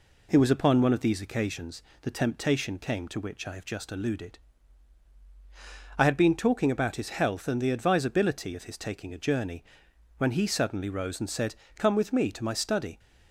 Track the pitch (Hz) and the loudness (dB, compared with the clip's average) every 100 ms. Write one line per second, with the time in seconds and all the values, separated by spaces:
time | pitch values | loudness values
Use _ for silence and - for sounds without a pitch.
0 | _ _ - 151 127 131 151 127 127 117 | _ _ 4 6 6 6 6 6 6 4
1 | 117 98 98 113 104 - 85 - - - | 2 0 -4 -4 -4 -4 -10 -14 -20 -10
2 | - - 120 - 151 135 - 95 - 104 | -10 -2 -2 0 0 0 0 -6 -6 -6
3 | 87 107 98 - - 95 - 101 - 95 | -6 -8 -8 -10 -12 -12 -10 -10 -8 -6
4 | 113 98 90 - - _ _ - - - | -4 -4 -8 -16 -20 _ _ -20 -20 -20
5 | _ - - - - - - - - - | _ -20 -20 -20 -20 -20 -18 -18 -10 2
6 | 143 147 170 160 233 247 143 123 123 - | 4 6 4 4 2 2 0 2 -2 -2
7 | 113 - 143 92 - 123 127 127 170 180 | -8 -2 0 0 -4 0 0 0 2 2
8 | 131 180 202 - 98 90 - - - 101 | 2 2 0 -2 -8 -10 -12 -10 -8 -8
9 | 92 87 - 135 98 85 - - _ _ | -10 -6 -2 0 -2 -8 -14 -20 _ _
10 | _ - 131 131 202 - 117 101 101 95 | _ -2 0 2 0 0 0 0 -4 -2
11 | 92 90 104 - 113 - - - 214 208 | -4 -4 -6 -2 -4 -4 -20 0 2 2
12 | 208 254 113 - 113 113 - 214 95 82 | 2 0 0 -2 -4 -4 -2 -2 -4 -12
13 | _ _ _ | _ _ _